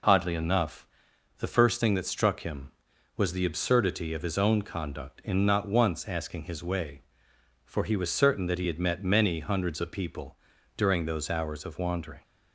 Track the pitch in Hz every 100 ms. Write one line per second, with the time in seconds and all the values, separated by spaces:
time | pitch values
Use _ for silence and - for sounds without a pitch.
0 | - 98 87 82 80 95 76 - - _
1 | _ _ _ _ 110 - 120 - 113 98
2 | 90 - 107 - 82 73 71 _ _ _
3 | _ - 95 90 90 - - 123 98 -
4 | 82 78 82 87 104 110 - 87 76 71
5 | 69 - - 95 101 101 98 113 113 82
6 | - 87 - 85 78 80 87 92 78 71
7 | _ _ _ _ _ _ _ - 95 104
8 | 90 - 139 113 90 87 90 78 90 85
9 | 95 104 104 82 76 98 90 78 85 -
10 | 87 76 69 _ _ _ _ - 101 90
11 | 82 78 - 82 80 76 85 78 87 87
12 | 85 - _ _ _